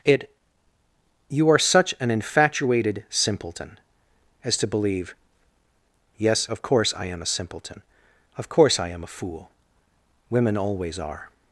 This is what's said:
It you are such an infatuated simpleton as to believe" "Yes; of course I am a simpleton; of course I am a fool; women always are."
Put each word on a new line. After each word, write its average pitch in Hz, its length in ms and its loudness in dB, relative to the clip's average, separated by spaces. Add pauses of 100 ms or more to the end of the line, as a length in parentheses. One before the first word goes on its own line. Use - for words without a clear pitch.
It 139 260 4 (1000)
you 156 200 4
are 151 100 8
such - 400 4
an 120 120 0
infatuated 117 960 0
simpleton 85 720 -4 (640)
as 120 140 -2
to 113 100 0
believe" 98 480 -2 (1000)
"Yes; 110 300 2
of 113 160 -8
course 113 340 2
I 95 120 -8
am 87 140 -8
a 82 80 -6
simpleton; - 540 -10 (540)
of 101 100 -8
course - 320 4
I 87 100 -4
am 87 140 -10
a 85 60 -12
fool; 85 440 -12 (760)
women 113 260 2
always 95 440 -4
are." 76 320 -10 (200)